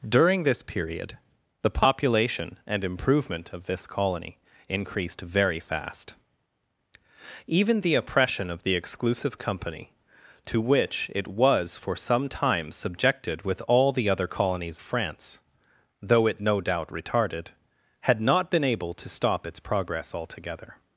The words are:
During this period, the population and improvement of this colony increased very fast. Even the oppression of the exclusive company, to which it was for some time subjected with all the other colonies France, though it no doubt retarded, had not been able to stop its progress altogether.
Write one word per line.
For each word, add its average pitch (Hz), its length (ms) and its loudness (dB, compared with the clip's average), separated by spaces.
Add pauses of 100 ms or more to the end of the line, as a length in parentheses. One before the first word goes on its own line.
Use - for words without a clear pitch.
During 165 360 6
this 139 200 2
period, 85 560 -6 (420)
the - 80 2
population 117 960 2
and 101 180 -2
improvement 92 680 0
of 87 120 -12
this 92 200 -4
colony 87 540 -2 (280)
increased 95 540 -6
very 90 380 0
fast. - 560 -8 (1300)
Even 202 360 2
the 170 120 2
oppression 120 560 2
of 87 140 -6
the 95 100 2
exclusive - 640 -2
company, 87 560 -6 (520)
to 113 140 0
which 117 540 0
it 98 140 -4
was 104 500 2
for 92 180 -6
some 127 340 0
time 87 420 -2
subjected 90 720 -2
with 95 240 -2
all 131 240 4
the 123 180 0
other 95 160 2
colonies 90 540 -2
France, - 600 -6 (600)
though 110 280 6
it 101 120 -2
no 104 200 4
doubt 85 300 -2
retarded, 85 580 -2 (540)
had 113 180 2
not 156 320 2
been 160 140 2
able 92 280 -2
to - 160 -12
stop 101 380 -2
its 80 140 -10
progress 85 540 -4
altogether. 85 640 -10 (180)